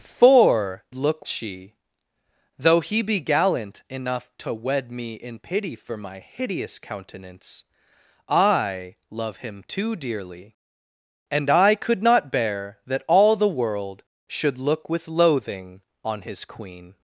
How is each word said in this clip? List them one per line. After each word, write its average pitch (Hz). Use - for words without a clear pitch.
"For," 131
look 143
she, 95
"though 165
he 214
be 202
gallant 143
enough 127
to 131
wed 123
me 120
in 117
pity 190
for 113
my 98
hideous 180
countenance, 95
I 113
love 110
him 101
too 220
dearly, 104
and 143
I 190
could 214
not 233
bear 104
that 131
all 202
the 208
world 104
should 139
look 143
with 165
loathing 117
on 107
his 107
queen." 90